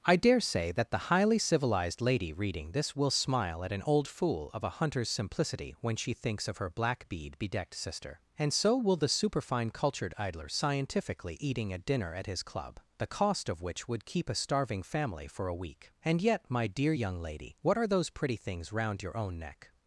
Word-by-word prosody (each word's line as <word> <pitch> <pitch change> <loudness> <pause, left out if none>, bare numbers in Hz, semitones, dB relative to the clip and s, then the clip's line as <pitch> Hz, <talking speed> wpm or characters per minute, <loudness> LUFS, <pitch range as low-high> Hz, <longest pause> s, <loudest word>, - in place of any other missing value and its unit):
I 175 0 +9
dare 245 +7 +8
say 85 - +1
that 115 +6 0
the - - -2
highly 205 +6 +7
civilized 120 - +2
lady 120 -10 +2
reading 90 -4 -4
this 150 - -1
will 140 -1 +2
smile 90 - +2
at 95 - -5
an 100 -1 -3
old 150 -2 +4
fool 145 - -1
of 110 0 -8
a - - -3
hunter's 135 -8 0
simplicity 75 - -2
when 115 -1 -1
she 120 - -2
thinks 110 -3 -3
of - - -5
her 95 -4 -4
black 115 +7 -1
bead 75 -8 -9
bedecked - - -4
sister; - - -7 0.2
and 145 -2 +1
so 220 +6 +6
will 195 -7 +4
the 150 -4 +2
superfine 130 - +1
cultured 145 +1 -1
idler 85 -7 -5
scientifically 140 - -1
eating 120 -9 -2
a - - -5
dinner 105 - -1
at 95 +3 -7
his 95 -3 -2
club, - - -9 0.2
the - - -3
cost 205 -2 +1
of 90 -5 -5
which 90 +7 -6
would 115 -3 -4
keep 175 -2 -3
a - - +1
starving 140 - 0
family 150 - -3
for 95 - -5
a 85 0 -4
week. 85 -6 -12
And 165 +2 +2
yet, 225 -4 +3
my 120 -4 +1
dear 140 +10 +2
young 105 - -1
lady, 75 -3 -10
what 195 +7 +5
are 230 -1 +2
those 190 -5 +2
pretty 135 -7 -1
things 90 -4 -8
round 105 -2 -1
your 95 +4 -7
own 95 -6 -4
neck? 75 -3 -14
115 Hz, 210 wpm, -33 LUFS, 90-150 Hz, 0.2 s, I